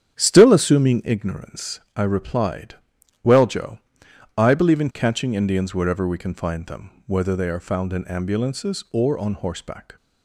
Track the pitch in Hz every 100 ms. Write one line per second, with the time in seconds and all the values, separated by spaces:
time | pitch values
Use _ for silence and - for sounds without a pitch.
0 | _ - - 170 240 185 - 143 131 123
1 | - 107 98 - - - - - _ -
2 | 101 98 - 127 101 62 - - _ _
3 | _ _ 113 127 120 92 - - _ _
4 | _ _ - - 113 147 175 151 147 -
5 | 117 117 131 101 101 95 92 92 90 87
6 | 92 87 92 87 87 82 85 71 98 _
7 | - 92 92 92 90 85 - 92 92 90
8 | - 90 90 104 127 135 202 190 - 113
9 | 127 147 104 101 92 - - - _ -
10 | _ _